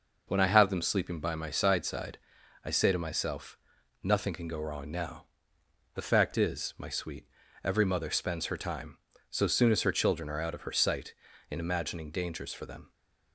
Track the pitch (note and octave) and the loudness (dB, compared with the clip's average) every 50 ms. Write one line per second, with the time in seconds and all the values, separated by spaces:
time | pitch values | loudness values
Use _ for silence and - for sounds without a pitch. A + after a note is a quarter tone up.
0 | _ _ _ _ _ - G#2 G2 F#2+ F2+ G#2 G#2+ G#2 F#2+ G2 F2+ - - - G2 | _ _ _ _ _ -2 2 2 4 8 8 8 8 8 4 -2 -2 0 0 0
1 | F2 - F2+ D#2+ D#2+ E2 E2 D#2+ D#2+ D2+ - - - G2 F#2+ F2+ - - - - | 0 0 -4 -2 -2 -2 -2 -2 -4 -4 -2 2 2 4 4 2 0 -4 -6 -6
2 | F#2 - - - _ _ _ _ - - _ - _ - - - - G2+ F#2 F2 | -6 -8 -10 -14 _ _ _ _ -20 -20 _ -10 _ -4 0 4 4 4 4 2
3 | E2+ D#2+ D#2 - - D#2+ D2 D2 - - - _ _ _ _ _ _ _ _ _ | -2 -4 -4 -4 -4 -4 -4 -6 -8 -14 -20 _ _ _ _ _ _ _ _ _
4 | - F#2 G#2+ G2 - G2+ E2+ - E2+ D#2+ D#2+ D#2 D#2 D#2 D2+ D2 C#2 D2+ D#2+ F2 | 0 2 2 2 2 -2 -4 -4 -6 -4 -4 -4 -4 -4 -4 -6 -6 -4 -4 -4
5 | E2+ D#2 - - - _ _ _ _ _ _ _ _ _ _ _ _ _ _ - | -4 -4 -6 -12 -16 _ _ _ _ _ _ _ _ _ _ _ _ _ _ -8
6 | - - A#2 G#2+ F#2+ - - A#2 G#2 E2+ D2 C#2+ - - - - - D2 - - | 0 4 4 4 4 4 2 2 2 2 0 -4 -8 -10 -8 -10 -10 -6 -6 -6
7 | - D#2+ D2 D2 - _ _ _ _ _ _ - - F#2+ F#2+ G#2+ G#2 F#2+ F#2+ F2 | -6 -8 -10 -10 -12 _ _ _ _ _ _ -4 -4 0 2 2 2 4 2 0
8 | D2+ D2+ - - - F2 F2 E2+ - - F2+ E2 - F2+ E2 D2+ E2 D#2+ D2+ _ | -2 -2 -4 -4 -2 -2 -4 -4 -4 -6 -6 -4 -4 -4 -4 -6 -8 -12 -14 _
9 | _ _ _ _ _ _ - - G#2 F2 - - B2 A#2 A2 - - G2+ F2 - | _ _ _ _ _ _ 0 0 0 2 4 4 4 4 4 4 2 0 0 2
10 | - G#2 F2 D#2 D#2+ D2 D2 D#2 D#2+ E2 D2+ D#2 - - - - - - D2+ C#2 | 2 2 2 0 -2 -4 -2 -2 -2 -2 -4 -6 -8 -4 0 0 2 2 0 -2
11 | C#2 - - _ _ - - - _ _ D2+ D#2+ E2 E2+ F2+ F2 E2 - - E2 | -6 -12 -16 _ _ -20 -20 -20 _ _ -6 -4 -2 -2 -2 -2 -2 -4 -6 -6
12 | D#2+ D#2 D#2 F#2 F2 F2 E2 - - - - - D#2 D#2 - D2 D2+ _ _ _ | -8 -4 -4 -4 -4 -4 -4 -6 -8 -8 -8 -10 -10 -10 -10 -14 -14 _ _ _
13 | _ _ _ _ _ _ | _ _ _ _ _ _